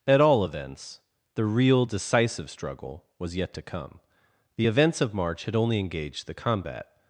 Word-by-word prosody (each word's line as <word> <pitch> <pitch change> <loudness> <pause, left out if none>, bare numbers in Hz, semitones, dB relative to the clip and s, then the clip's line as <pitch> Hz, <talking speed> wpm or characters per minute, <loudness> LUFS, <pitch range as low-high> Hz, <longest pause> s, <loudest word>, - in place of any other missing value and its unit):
At 135 +1 +7
all 150 -9 +6
events, 70 -6 -8 0.3
the 115 - -1
real, 125 +4 +4
decisive 115 - 0
struggle 65 0 -11
was 90 0 -8
yet 90 -2 -4
to - - -11
come; - - -11 0.6
the 115 +1 +2
events 155 +8 +4
of 130 -8 0
March 85 -4 -4
had 110 0 -4
only 115 -1 +2
engaged 80 -7 -7
the - - -9
combat. - - -5
110 Hz, 170 wpm, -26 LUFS, 85-120 Hz, 0.6 s, At